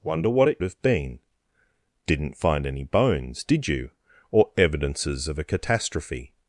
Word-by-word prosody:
Wonder 80 +6 0
what 130 +4 +5
it 150 - 0
have 90 0 -5
been? 70 - 0 0.9
Didn't 75 -4 -1
find 75 -5 +1
any 70 0 -6
bones, 65 -1 +1
did 150 -1 +1
you, 65 -4 -3 0.4
or - - +5
evidences 70 -3 +1
of 75 -1 -6
a 80 - -4
catastrophe?" 65 -1 -3
75 Hz, 150 wpm, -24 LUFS, 70-90 Hz, 0.9 s, what